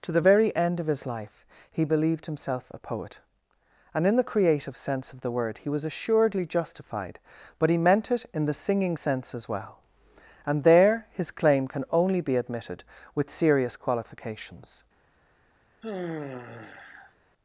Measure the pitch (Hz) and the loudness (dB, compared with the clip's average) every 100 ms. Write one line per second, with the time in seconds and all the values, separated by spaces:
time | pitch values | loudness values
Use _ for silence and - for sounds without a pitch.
0 | - 165 175 202 220 - 175 175 156 143 | 0 4 6 6 4 2 0 0 -2 -2
1 | 135 117 104 - _ - - - 151 156 | -4 -8 -10 -16 _ -20 -10 -4 0 2
2 | 160 160 - 151 - 127 - - - 113 | 2 -2 -6 -8 -4 -4 -6 -18 -8 -8
3 | 87 - _ _ _ _ _ _ _ 156 | -8 -14 _ _ _ _ _ _ _ 0
4 | 180 233 247 214 180 147 139 127 - 135 | 2 2 0 2 2 2 -2 -8 -4 -4
5 | - 131 123 120 113 107 - 147 151 - | -4 -6 -4 -2 -4 -4 -6 -4 -4 -6
6 | - 220 220 196 170 170 165 - - 107 | 0 2 2 0 -2 -4 -4 -12 -8 -8
7 | 92 - _ - - _ 160 170 170 202 | -8 -14 _ -20 -20 _ 2 4 6 4
8 | - 240 - 156 147 147 - 196 185 160 | 2 -4 -2 -2 -2 -2 0 0 0 -2
9 | 156 131 - 123 - 101 95 - _ _ | -2 -2 -4 -10 -6 -6 -6 -20 _ _
10 | _ - - - - 147 147 170 196 226 | _ -20 -20 -10 -2 2 8 8 6 2
11 | - - 170 - 156 139 131 143 135 165 | -6 -6 -6 2 4 4 0 -6 -2 0
12 | 185 185 156 127 120 117 - 87 - - | 2 0 0 -2 -2 -8 -8 -12 -14 -20
13 | - - 139 - 160 139 123 - - 120 | -8 -4 -4 0 4 4 2 -4 -4 -4
14 | 110 - 117 107 - - - - _ _ | -6 -12 -12 -10 -12 -14 -14 -14 _ _
15 | _ _ _ _ _ _ _ _ 226 190 | _ _ _ _ _ _ _ _ -10 -8
16 | 175 160 143 127 117 117 107 - - - | -6 -6 -8 -12 -14 -16 -18 -20 -20 -20
17 | - _ _ _ | -20 _ _ _